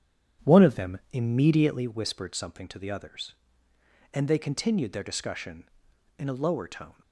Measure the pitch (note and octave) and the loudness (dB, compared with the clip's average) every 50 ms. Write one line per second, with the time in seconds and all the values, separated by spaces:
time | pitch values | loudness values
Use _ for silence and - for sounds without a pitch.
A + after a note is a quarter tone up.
0 | _ _ _ _ _ _ _ _ - C3+ D#3+ G3 F#3+ D3 A#2 - F#2+ F2+ F#2 - | _ _ _ _ _ _ _ _ 4 8 10 10 10 8 6 0 -8 -8 -8 -12
1 | _ _ - C3 A#2 A#2 A#2 B2 C#3+ D#3+ D#3+ D#3 D3+ D3 - B2+ B2 A#2+ G#2+ A2+ | _ _ -6 -4 -2 0 2 4 4 4 6 4 2 2 0 -4 -8 -6 -6 -6
2 | G#2 - - - F#2+ F2 - - G2+ F2 - - F#2+ F2 - F#2+ F#2+ G2 G2+ F#2 | -8 -8 -8 -8 -10 -10 -8 -10 -10 -10 -12 -14 -16 -16 -14 -12 -10 -10 -10 -10
3 | - E2 - - - - - _ _ _ _ _ _ _ _ _ _ _ _ _ | -12 -16 -14 -14 -14 -14 -16 _ _ _ _ _ _ _ _ _ _ _ _ _
4 | _ _ - C#3+ C#3+ C3+ D#3 D3 - C#3+ C#3+ - - A#3 A3 G3 B2+ G2 - G#2 | _ _ -6 -4 0 0 0 0 0 -4 -6 -2 -2 -2 0 0 -2 -4 -6 -8
5 | F#2+ - - - - A2+ F2+ - - G2 E2 E2 F2 _ _ _ _ _ _ _ | -10 -8 -10 -8 -8 -8 -8 -8 -12 -14 -16 -18 -20 _ _ _ _ _ _ _
6 | _ _ _ - D3+ C#3 C3 B2+ C#3+ E3+ F3 B2 F2 D#2 - - E2 D2+ - _ | _ _ _ -10 -8 -8 -6 -2 -2 -2 -2 -2 -6 -10 -12 -16 -16 -18 -20 _
7 | _ _ | _ _